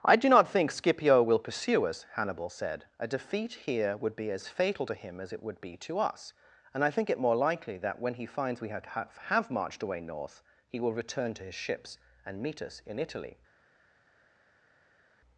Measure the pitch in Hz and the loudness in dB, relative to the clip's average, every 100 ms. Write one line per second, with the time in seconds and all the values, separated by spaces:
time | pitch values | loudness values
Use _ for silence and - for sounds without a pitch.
0 | - 226 269 254 175 202 151 - 170 160 | 8 8 10 8 8 4 2 2 2 4
1 | 151 131 117 113 - - - 214 92 80 | 8 8 8 4 2 -6 0 2 2 -2
2 | - - 101 82 85 - 92 76 - - | -8 -4 -4 -4 -8 -6 -6 -6 -10 -10
3 | 113 131 - 202 226 - - 120 104 101 | -4 -4 -4 -4 -4 -8 -4 0 0 0
4 | 110 110 107 95 - - 185 202 127 - | -4 -4 -4 -4 -6 -2 0 0 -6 -6
5 | 101 90 95 92 110 98 92 87 - 175 | -8 -10 -10 -8 -10 -10 -14 -12 -6 -2
6 | 208 - - _ - - - 135 147 180 | -2 -4 -18 _ -20 -20 -10 0 0 2
7 | 214 - 127 117 147 170 - 95 98 92 | 0 2 2 4 2 0 -6 -6 -4 -2
8 | 120 120 113 - 135 120 110 104 - - | -6 -6 -8 -4 -4 -4 -6 -8 -6 -8
9 | - - - 214 - 117 87 - 104 87 | -8 -12 -2 -2 0 -4 -4 -4 -6 -6
10 | 82 78 71 - _ _ _ 120 117 113 | -6 -8 -10 -12 _ _ _ -4 -2 -2
11 | 113 - 120 107 95 - - - - - | -6 -4 -4 -6 -10 -8 -4 -6 -6 -20
12 | _ _ - 98 139 151 - - - 107 | _ _ -12 -8 -8 -6 -10 -12 -12 -8
13 | 160 - 65 - _ _ _ _ _ _ | -6 -8 -10 -14 _ _ _ _ _ _
14 | _ _ _ _ _ _ _ _ _ _ | _ _ _ _ _ _ _ _ _ _
15 | _ _ _ | _ _ _